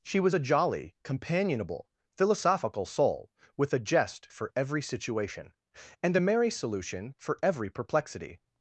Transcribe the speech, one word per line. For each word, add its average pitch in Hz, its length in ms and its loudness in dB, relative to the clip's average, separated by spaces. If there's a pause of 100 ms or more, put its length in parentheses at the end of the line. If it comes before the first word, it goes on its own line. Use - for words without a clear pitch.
She - 160 0
was 185 160 4
a 185 60 2
jolly, 131 640 0
companionable, 135 880 -2 (280)
philosophical 185 680 2
soul, 90 440 0 (280)
with 139 160 0
a 135 60 0
jest 120 520 0
for - 240 -8
every 139 260 0
situation, 110 720 -6 (500)
and 180 140 2
a 185 60 6
merry 220 320 2
solution 104 640 -6
for - 240 -4
every 139 300 0
perplexity. - 680 -4 (220)